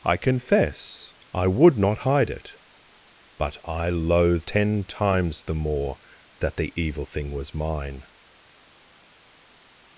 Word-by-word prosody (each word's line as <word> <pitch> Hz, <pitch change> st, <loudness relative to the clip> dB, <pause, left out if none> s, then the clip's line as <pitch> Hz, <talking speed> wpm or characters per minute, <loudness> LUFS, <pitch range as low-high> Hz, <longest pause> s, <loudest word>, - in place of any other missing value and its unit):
I -, -, +2 dB
confess, 130 Hz, -1 st, +1 dB, 0.2 s
I 90 Hz, 0 st, +1 dB
would 140 Hz, -, +7 dB
not 100 Hz, +2 st, +2 dB
hide 135 Hz, -1 st, +2 dB
it, -, -, -10 dB, 0.9 s
but 75 Hz, -1 st, -4 dB
I 85 Hz, +1 st, -3 dB
loathe 85 Hz, 0 st, +2 dB
ten 105 Hz, 0 st, +1 dB
times 95 Hz, -5 st, 0 dB
the 80 Hz, -, -4 dB
more 75 Hz, -3 st, -3 dB, 0.4 s
that -, -, -2 dB
the -, -, -3 dB
evil 80 Hz, -4 st, -4 dB
thing 70 Hz, -1 st, -7 dB
was 70 Hz, +1 st, -7 dB
mine." 75 Hz, -4 st, -5 dB
85 Hz, 120 wpm, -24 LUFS, 75-105 Hz, 0.9 s, would